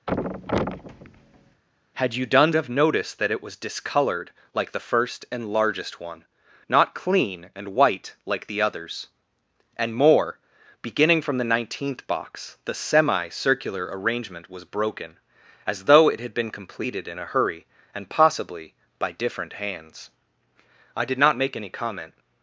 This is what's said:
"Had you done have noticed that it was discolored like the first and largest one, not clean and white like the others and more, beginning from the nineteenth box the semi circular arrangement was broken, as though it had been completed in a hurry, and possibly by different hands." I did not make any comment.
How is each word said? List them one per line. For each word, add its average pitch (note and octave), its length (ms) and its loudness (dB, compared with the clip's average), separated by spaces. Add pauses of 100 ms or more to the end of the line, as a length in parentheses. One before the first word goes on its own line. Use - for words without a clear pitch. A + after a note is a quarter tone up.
(2000)
"Had B2 180 -2
you B2 120 -4
done C#3 300 6
have C3+ 140 -2
noticed C3 480 0
that G#2 140 -2
it A2+ 100 -4
was G#2 160 -14
discolored G#2 720 -2 (220)
like G#2 180 -2
the G2 80 -4
first - 500 -2
and A#2 220 -6
largest G#2+ 480 0
one, E2+ 240 -12 (460)
not C#3 240 4
clean G2 600 -2
and G2+ 200 -10
white A2+ 500 2
like G2 220 -4
the G#2 160 -2
others F#2 460 -4 (680)
and A#2 200 -4
more, A#2+ 420 6 (460)
beginning D3+ 360 4
from C3+ 180 -2
the B2 60 0
nineteenth A#2+ 640 -2
box - 600 -8
the A2+ 80 -6
semi G#2+ 560 2
circular G#2+ 600 -2
arrangement F#2+ 560 -6
was F2+ 160 -12
broken, G2+ 540 -4 (480)
as F#2+ 200 -4
though D3+ 220 10
it A2 120 0
had A#2 160 -8
been A2+ 160 -2
completed G2+ 560 -8
in F2 100 -10
a F2 80 -8
hurry, F#2 400 -2 (300)
and G2 140 -10
possibly F2+ 680 2 (240)
by F#2+ 100 -2
different F#2 440 -6
hands." E2+ 580 -10 (840)
I A#2 80 -2
did B2 140 -2
not C#3 180 4
make C3 200 -4
any G#2+ 140 -8
comment. F#2 440 -8 (280)